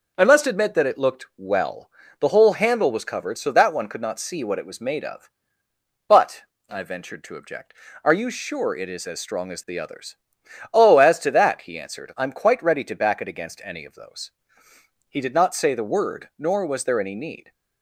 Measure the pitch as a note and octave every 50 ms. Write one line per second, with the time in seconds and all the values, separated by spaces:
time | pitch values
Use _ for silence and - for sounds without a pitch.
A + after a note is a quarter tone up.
0 | _ _ _ - F#3 A3+ D4 D4 D4 C4+ G3+ F3+ F3+ - - E3 C#3+ C3 - C3+
1 | C3+ C3 B2+ _ - _ _ - F#2+ F#2+ G2+ F#2+ D#2+ B1+ - - - _ _ _
2 | - - _ _ D3 C#3+ - G#3+ A3 G#3+ F3 D3 G3+ A#3 A#3+ A3+ F#3+ C#3 A2 G#2+
3 | - - - G2 - F#2+ A#2 - - D3 A#2+ D#3+ G#3 G#3 D#3+ C#3 A2 G#2 - B2
4 | A#2 A2 G#2 - - - F#3 E3 B2 G#2 G2 F2+ D2+ F#2 F#2+ - A2+ B2+ D3+ D3
5 | C#2+ A#1 G1+ - _ _ _ _ _ _ _ _ _ _ _ _ _ _ _ _
6 | _ _ G#3 F3+ - - - - - _ _ _ _ _ - G2 F#2 F2 F#2 F2+
7 | F2 - A2 - - - E2+ D2 _ - C2 - - _ _ - - - - -
8 | - D3 E3 G3 A#3+ B3+ - - - - D4 C#4+ G3 A2+ F2+ E2+ F#2+ F2+ F#2 E2+
9 | - F2+ E2+ - - - G#2+ F2+ F2+ F#2 F2+ - - - F2+ E2+ D#2 D2+ - -
10 | - - - _ _ _ _ _ _ _ - - - - - A3+ A3+ G#3+ E3+ C#3
11 | C3+ D#3+ E3 - - D3 B2+ D#3+ G3+ F#3 - - - - E2 D#2+ C#2 C#2+ - -
12 | C#2 C#2+ E2+ - C3 C#3 C3 - - G#3+ B3+ B3 D#3+ E3 D#3+ C#3 A#2 - G#2+ E2+
13 | G#2 G#2+ G2+ - A2+ G2+ E2+ F2+ E2 E2 - - - G2+ F2 E2 D2 C#2+ _ -
14 | A1 - _ - - - _ _ _ _ _ _ _ _ _ _ _ _ _ _
15 | _ _ _ C#3+ B2 C3 B2 D#3+ F3+ F3+ - - - D3+ C3 A2+ A2 G#2 D3 G3+
16 | F3+ G2+ - - - _ _ _ C#3+ E3 G3 G3+ F#3+ D3+ C3+ B2 - - B2 A2
17 | G2 F#2+ G2 G#2+ C#3+ E3 - - _ _ _ _ _ _ _ _